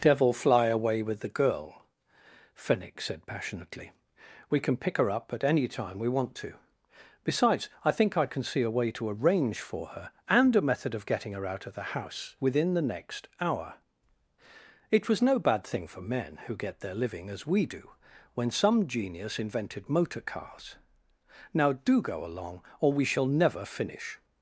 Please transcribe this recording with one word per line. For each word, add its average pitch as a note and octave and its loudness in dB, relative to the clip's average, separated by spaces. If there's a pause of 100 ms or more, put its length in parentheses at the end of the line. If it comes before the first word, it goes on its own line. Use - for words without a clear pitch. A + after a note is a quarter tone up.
"Devil C3+ 6
fly A#2+ 4
away A2+ 0
with G#2+ -4
the G#2+ -8
girl," E2+ -2 (680)
Fenwick - -2
said - -8
passionately. - -10 (580)
"We D3 0
can C#3 0
pick - -4
her A#2 2
up G#2+ -6
at A2+ -4
any C#3+ 2
time F#2+ -8
we A#2 -2
want B2+ -2
to. - -12 (720)
Besides, F3 2 (160)
I D#3 6
think G#3+ 2
I D3 2
can C3 -4
see - 0
a A2+ 2
way A#2 0
to A2 -4
arrange C3 2
for E2 -8
her F#2+ -12 (160)
and A#3+ 6
a F#3+ 6
method C3 0
of G#2+ -8
getting A2 -2
her G2 -4
out F#2+ -6
of G2+ -12
the - -6
house - -10
within D3+ 2
the E3+ 2
next - -6 (120)
hour. C#3 -4 (1120)
It A3 4
was A3 4
no B3+ 4
bad A2+ 4
thing F2 -6
for - -14
men F#2+ -6
who A2 -6
get F#2+ -8
their F#2 -8
living G2+ -4
as G2+ -10
we F#3 4
do - -12 (460)
when A#2+ 0
some G#3+ 4
genius G#2 -6
invented G#2 -6
motor D#3+ 0
cars. - -12 (800)
Now C#3+ 4
do B3 2
go E2 -6
along F2 -10 (180)
or C#3+ 6
we C#3 2
shall C3 0
never C#3 2
finish." - -6 (220)